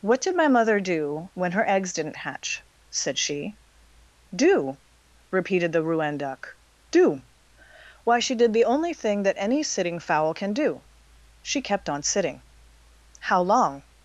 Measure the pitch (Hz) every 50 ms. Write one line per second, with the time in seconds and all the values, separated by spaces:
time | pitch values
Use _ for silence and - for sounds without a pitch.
0 | - 202 240 269 - 381 370 349 320 294 254 240 226 220 214 202 190 185 175 156
1 | 151 143 147 151 - - _ 180 180 180 175 202 - - 196 196 190 180 - 165
2 | 151 151 - - - 147 131 - - - - - - _ _ _ _ _ - -
3 | - 156 131 - - - 147 147 147 214 208 - - _ _ _ - _ - -
4 | - _ _ _ _ _ - 180 262 359 392 220 143 135 139 _ _ _ _ _
5 | _ _ _ _ _ _ - 190 180 - 202 180 170 170 160 170 156 165 165 160
6 | 156 147 147 139 143 135 135 - - - - _ _ _ _ _ _ _ - 339
7 | 370 240 151 - - _ _ _ _ _ _ _ - - - - - - - -
8 | _ 233 233 240 233 - 262 220 240 233 214 233 233 220 240 294 330 349 311 -
9 | - 220 202 202 196 196 - - 196 214 262 302 302 - - - 185 175 170 165
10 | - - 165 151 156 156 160 - 202 196 208 262 302 220 139 - - - - _
11 | _ _ - - - - - _ - - - 285 262 - 202 196 - 165 147 143
12 | 147 - - 208 180 143 120 - - - - - - - - _ - _ - _
13 | _ - _ - - - 190 185 180 185 208 254 220 151 139 139 - _ _ _